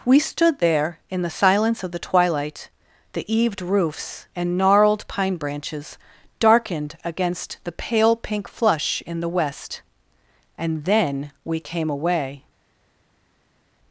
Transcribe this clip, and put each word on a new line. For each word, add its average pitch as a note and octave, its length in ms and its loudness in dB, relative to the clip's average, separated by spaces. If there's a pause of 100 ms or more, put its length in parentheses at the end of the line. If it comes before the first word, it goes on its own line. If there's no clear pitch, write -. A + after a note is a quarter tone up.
We B3+ 140 6
stood D#4+ 400 2
there, E3 420 2 (120)
in F#3 100 -2
the F3 180 -4
silence G#3+ 460 2
of F3+ 80 -4
the F3 80 -8
twilight, E3 680 0 (460)
the E3+ 100 -4
eaved A3 360 0
roofs, F3+ 760 -2
and F3 200 0
gnarled G3+ 520 4
pine F#3+ 300 -2
branches D3 600 -8 (400)
darkened F#3+ 680 2
against F3 600 -4
the E3 80 -6
pale A3+ 420 2
pink G#3+ 320 -6
flush - 640 -2
in E3+ 120 -4
the E3+ 140 -4
West, D3+ 480 -2 (720)
and D#3+ 280 -4
then D3 480 0 (120)
we E3 140 -4
came D#3+ 320 -4
away. C#3+ 540 -4 (1500)